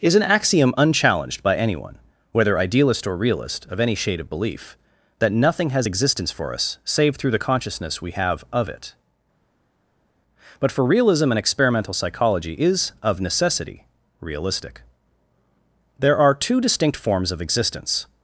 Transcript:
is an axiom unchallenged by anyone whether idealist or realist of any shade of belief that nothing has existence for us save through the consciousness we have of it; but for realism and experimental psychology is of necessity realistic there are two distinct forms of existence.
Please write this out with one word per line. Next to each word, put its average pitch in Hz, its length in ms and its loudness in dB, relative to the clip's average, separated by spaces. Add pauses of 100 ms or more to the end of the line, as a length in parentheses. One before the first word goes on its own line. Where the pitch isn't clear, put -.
is 170 140 2
an 208 80 6
axiom 175 540 4
unchallenged 120 640 2
by 95 140 2
anyone 92 420 -4 (360)
whether 104 240 4
idealist 113 480 2
or 95 100 -4
realist 87 540 -4
of 95 100 -6
any 117 160 0
shade 92 240 -4
of 76 100 -10
belief 85 480 -8 (420)
that 110 120 2
nothing 147 380 0
has 127 180 0
existence 98 460 -2
for 69 220 -8
us - 320 -6
save 147 320 0
through 135 140 -2
the 110 80 0
consciousness 104 640 -4
we 87 100 -8
have 90 420 -2
of 117 160 -2
it; - 260 -16 (1600)
but 135 120 2
for 135 120 0
realism 160 480 4
and 110 80 2
experimental 117 540 0
psychology 87 600 0
is 175 380 -2 (100)
of 95 200 0
necessity - 640 -2 (340)
realistic 78 600 -8 (1160)
there 139 180 4
are 143 160 6
two 247 280 0
distinct 156 340 0
forms 92 340 0
of 85 120 -6
existence. - 680 -4 (160)